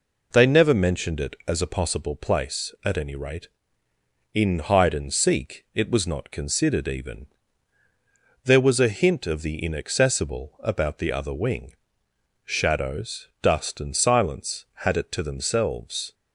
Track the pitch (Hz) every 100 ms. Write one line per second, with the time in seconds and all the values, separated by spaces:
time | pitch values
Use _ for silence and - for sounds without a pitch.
0 | _ _ _ 120 127 151 156 113 90 87
1 | - 73 67 - - 85 - - 82 -
2 | 76 73 - 85 65 - - - 101 87
3 | 73 69 69 82 - _ _ _ _ _
4 | _ _ _ 107 101 87 - 98 87 76
5 | 69 - - 160 64 - _ 110 107 117
6 | 90 73 - - 71 - 156 98 71 67
7 | 65 55 - _ _ _ _ _ _ _
8 | _ _ _ _ 127 131 131 120 120 101
9 | 180 160 85 78 78 78 85 76 - -
10 | 131 - 71 64 65 _ - - 76 -
11 | 80 65 71 69 117 85 - _ _ _
12 | _ _ _ _ - - 85 76 67 69
13 | 110 - - _ 98 78 - - 73 73
14 | - 123 90 67 - - _ - 98 87
15 | - - 76 69 - 117 98 60 58 -
16 | - _ _